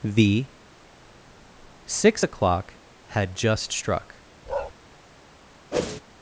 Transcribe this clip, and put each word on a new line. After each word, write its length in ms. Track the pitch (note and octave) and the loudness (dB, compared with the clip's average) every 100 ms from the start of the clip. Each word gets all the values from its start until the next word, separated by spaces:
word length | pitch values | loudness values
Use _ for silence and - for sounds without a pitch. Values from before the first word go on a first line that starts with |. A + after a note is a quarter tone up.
The 440 | A2 G#2 G#2 G#2+ C3+ - - - - - - - - - - - - - | 0 4 4 4 -2 -14 -20 -20 -20 -20 -20 -20 -20 -20 -20 -20 -20 -20
Six 380 | - - G#3 A3 | -10 2 2 4
o'clock 540 | F3+ - F#2+ F2 - - - - - | -4 0 0 0 -4 -18 -20 -20 -4
had 280 | G#2+ F#2+ | -2 -2
just 360 | F#2 A2+ A2 - | 0 0 0 -2
struck. 460 | - - F#2 - - - - - C#5 - - - - - - - - - - - - - G#4+ - - | -6 -4 -4 -6 -20 -20 -20 -8 -8 -8 -16 -20 -20 -20 -20 -20 -20 -20 -20 -4 -4 -4 -10 -18 -20